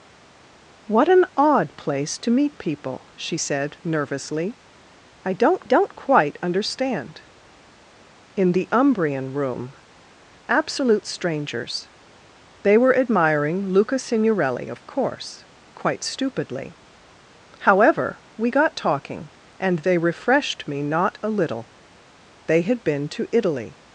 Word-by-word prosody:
"What 220 Hz, -, +4 dB
an 370 Hz, -1 st, +8 dB
odd 275 Hz, -, +3 dB
place 145 Hz, 0 st, -4 dB
to 235 Hz, -, -4 dB
meet 285 Hz, +4 st, +1 dB
people!" 145 Hz, -5 st, -7 dB
she 170 Hz, -, -5 dB
said 145 Hz, -2 st, -3 dB
nervously. 155 Hz, -, -4 dB, 0.7 s
"I 190 Hz, -, -2 dB
don't 290 Hz, -, +2 dB
don't 345 Hz, +10 st, +2 dB
quite 245 Hz, -, +2 dB
understand." 200 Hz, +9 st, -3 dB, 1.1 s
"In 185 Hz, -2 st, +3 dB
the 185 Hz, -1 st, -1 dB
Umbrian 155 Hz, -, +2 dB
Room. 130 Hz, -2 st, -5 dB, 0.7 s
Absolute 270 Hz, -9 st, +2 dB
strangers. 145 Hz, -8 st, -5 dB, 0.7 s
They 205 Hz, +1 st, +7 dB
were 255 Hz, +2 st, +5 dB
admiring 175 Hz, -, +2 dB
Luca 205 Hz, +8 st, +2 dB
Signorelli, 225 Hz, -3 st, 0 dB
of -, -, -13 dB
course, -, -, -5 dB, 0.3 s
quite -, -, -3 dB
stupidly. 270 Hz, 0 st, -5 dB, 0.8 s
However, -, -, +4 dB, 0.2 s
we 230 Hz, +2 st, 0 dB
got 300 Hz, +5 st, +2 dB
talking, -, -, -3 dB, 0.3 s
and 185 Hz, -2 st, 0 dB
they 180 Hz, +3 st, +2 dB
refreshed 240 Hz, -, +1 dB
me 145 Hz, -2 st, -6 dB
not 160 Hz, +7 st, 0 dB
a 215 Hz, -, -3 dB
little. 155 Hz, -, -3 dB, 0.8 s
They 160 Hz, +1 st, +4 dB
had 235 Hz, +5 st, -2 dB
been 145 Hz, -2 st, -2 dB
to 220 Hz, -, -6 dB
Italy." 160 Hz, -, -1 dB
185 Hz, 115 wpm, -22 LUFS, 150-250 Hz, 1.1 s, an